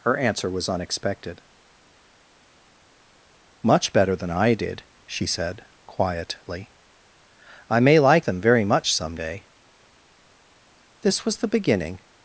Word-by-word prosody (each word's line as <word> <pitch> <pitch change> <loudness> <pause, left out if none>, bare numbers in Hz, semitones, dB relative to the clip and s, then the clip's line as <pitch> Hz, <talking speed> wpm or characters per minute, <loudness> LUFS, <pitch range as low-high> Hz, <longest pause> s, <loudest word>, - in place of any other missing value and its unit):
her 120 +3 +1
answer 120 -9 -1
was 90 -1 -4
unexpected. - - -5 2.2
'Much - - +3
better 95 -1 +3
than 90 -3 -8
I 110 +7 +3
did,' - - -7 0.2
she - - -5
said, - - -4 0.2
quietly. 85 -3 -6 1.0
'I 115 +1 +3
may 145 +5 +8
like 155 +3 +6
them 90 - -4
very 115 +2 +5
much 100 - +2
some 80 +1 -3
day.' 80 0 -9 1.6
This 200 +1 +1
was 220 -2 -1
the 235 - -3
beginning 95 - -1
105 Hz, 120 wpm, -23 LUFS, 90-140 Hz, 2.2 s, may